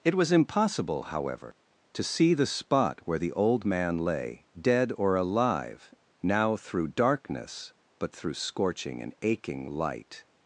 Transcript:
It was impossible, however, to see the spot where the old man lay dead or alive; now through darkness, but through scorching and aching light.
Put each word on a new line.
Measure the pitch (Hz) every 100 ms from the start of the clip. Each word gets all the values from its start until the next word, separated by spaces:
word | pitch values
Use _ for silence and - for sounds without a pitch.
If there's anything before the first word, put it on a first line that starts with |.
It | 170
was | 185 165
impossible, | 170 - 208 214 - 87 73
however, | - 78 69 64 58 - _ _ _
to | -
see | - - 170
the | 156 131
spot | - - 139 101 -
where | - 80
the | 85
old | - 107 120
man | 101 90 90 85
lay | 85 76 60 60 _ 85
dead | 123 123 123 113
or | 98
alive; | 92 90 107 123 82 60 53 - - _ _
now | 87 101 110
through | 110 - 92 78
darkness, | - 123 143 - 67 57 - - _ _ _
but | 82
through | - 87
scorching | 71 - - 95 85 - 62
and | 58 -
aching | 107 113 - 67 67
light. | 73 78 60 - - _ _